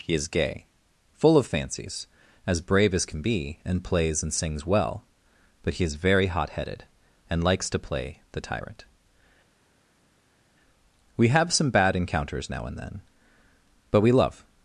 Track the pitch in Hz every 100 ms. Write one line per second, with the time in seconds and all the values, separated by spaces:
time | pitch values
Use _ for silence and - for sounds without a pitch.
0 | - 80 73 87 71 - _ _ _ _
1 | _ _ 156 160 117 76 65 - - -
2 | - _ _ _ - 87 - 98 104 90
3 | - 78 78 107 69 - - 90 - 87
4 | 82 78 80 - 82 76 82 104 67 -
5 | _ _ _ _ _ _ - - 87 73
6 | 92 98 95 82 73 - 69 50 - _
7 | _ _ _ 85 87 92 - - - 67
8 | 65 78 _ - - 58 - - - _
9 | _ _ _ _ _ _ _ _ _ _
10 | _ _ _ _ _ _ _ _ _ _
11 | _ - 117 156 170 - 151 107 95 90
12 | 87 85 71 69 - 64 57 - - 101
13 | _ _ _ _ _ _ _ _ _ 110
14 | 113 127 71 - _ _